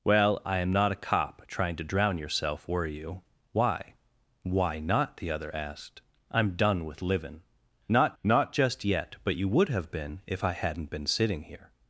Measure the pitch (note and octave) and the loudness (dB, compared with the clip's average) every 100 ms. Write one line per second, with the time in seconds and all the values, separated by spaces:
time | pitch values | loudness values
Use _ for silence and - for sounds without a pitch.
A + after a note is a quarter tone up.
0 | - G#2 G#2 G2 F#2+ F#2+ F2+ F#2+ G2+ G2 | 6 6 6 2 0 0 2 4 2 0
1 | - F#2+ D2+ - - - F2+ D#2+ D#2+ G2 | 0 0 0 -8 -12 -4 -4 -4 -2 0
2 | G#2 F2 D2+ - D2+ D2 - F2 D#2+ D2+ | 0 0 -4 -4 -2 -4 -4 -2 -2 -6
3 | D#2+ F#2 _ _ _ A2 A#2+ F2 - _ | -10 -12 _ _ _ 0 0 -2 -8 _
4 | _ _ _ _ F#2 F#2 F2 D#2 D#2+ A2+ | _ _ _ _ -2 0 0 -2 0 0
5 | D3 - E2 D2+ D#2 D#2 D2 D2 - - | 0 -6 -4 -4 -4 -6 -8 -10 -16 -20
6 | _ _ _ A#2 G#2+ F2+ G#2+ F#2+ D#2 D2 | _ _ _ 0 0 2 2 2 -4 -6
7 | F2+ F#2 D2+ D#2 _ _ _ _ - A#2+ | -2 -2 -2 -14 _ _ _ _ 2 2
8 | D3 - G#2 A#2+ C3 - C3 - G2+ F2+ | 2 0 2 4 2 0 0 0 0 0
9 | - - - D#2 F#2+ B2 G3 G#2+ D#2 D#2+ | -2 -6 -4 -2 2 2 2 0 -4 -6
10 | D2+ E2+ - F#2 F#2+ F2 F2 D#2+ D#2 D#2 | -6 -10 -8 -2 -2 -2 -4 -4 -6 -6
11 | D2 - A2 D#2 D#2+ - - _ | -4 0 0 -2 -8 -16 -18 _